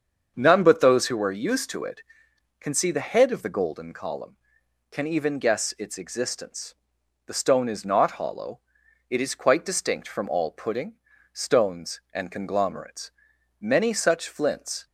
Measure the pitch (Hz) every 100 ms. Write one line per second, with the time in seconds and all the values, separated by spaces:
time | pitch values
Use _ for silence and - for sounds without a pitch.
0 | _ _ _ - 139 185 165 160 135 127
1 | - 113 101 98 156 262 - - - -
2 | - _ _ _ _ _ 151 143 180 147
3 | - 220 269 247 104 98 87 76 82 82
4 | 92 71 50 _ _ _ _ _ _ -
5 | 147 160 147 143 120 107 - - 101 -
6 | 90 120 123 - - - - _ _ _
7 | _ _ - - - 131 123 101 98 101
8 | 165 - 73 50 62 - _ _ _ _
9 | _ 123 131 - 135 151 190 180 - 87
10 | - - 101 87 80 - 113 110 185 _
11 | _ _ _ - - 131 101 85 82 -
12 | _ 95 92 101 95 101 98 95 - -
13 | - _ _ _ _ _ 107 143 226 208
14 | 175 165 - - 147 71 - - -